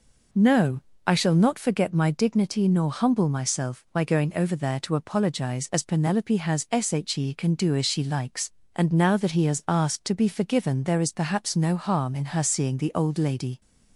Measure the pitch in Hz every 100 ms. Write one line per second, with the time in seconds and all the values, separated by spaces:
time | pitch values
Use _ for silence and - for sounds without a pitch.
0 | _ _ _ 196 226 269 147 131 _ -
1 | - 175 190 165 233 302 254 202 180 165
2 | 160 156 226 214 196 214 196 180 160 -
3 | 247 226 160 139 131 - 127 127 _ 170
4 | 160 160 147 175 175 170 143 135 - 151
5 | - 208 202 - 127 127 135 - - 165
6 | 156 202 - 214 165 156 - 233 220 151
7 | - - 135 139 170 160 180 139 131 -
8 | 139 143 123 - - - _ - 170 165
9 | 175 202 196 165 156 147 - 170 151 -
10 | - 196 220 - 185 254 160 135 147 170
11 | 160 - 156 202 - 170 160 175 - 175
12 | 127 135 143 165 151 - 135 131 151 -
13 | 156 156 151 131 127 127 _ _ _